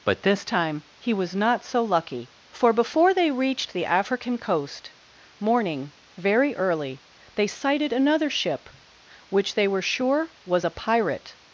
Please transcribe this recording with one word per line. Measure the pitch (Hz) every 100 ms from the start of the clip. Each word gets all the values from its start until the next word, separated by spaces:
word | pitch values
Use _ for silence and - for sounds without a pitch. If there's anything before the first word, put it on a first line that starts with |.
But | - 190
this | 196 196
time | - 208 165 151 - -
he | 247
was | 202 175
not | 190 220 233
so | - 247
lucky, | 233 170 - 123 120 - -
for | - 240
before | 226 233 311 359
they | 370 330
reached | 254 262 262 -
the | -
African | - 175 202 247 247 240
coast, | - 170 143 - - - - - - -
morning, | 208 240 196 143 143 - - -
very | 190 220 285
early, | - 190 160 139 135 - - -
they | - 208
sighted | - 277 285 302
another | 240 277 311 302
ship, | - 180 139 - - - - - - -
which | 196 196
they | - 202
were | 190
sure | 180 - 254 285 330 -
was | - 175
a | 165
pirate. | - - 233 190 123 - - -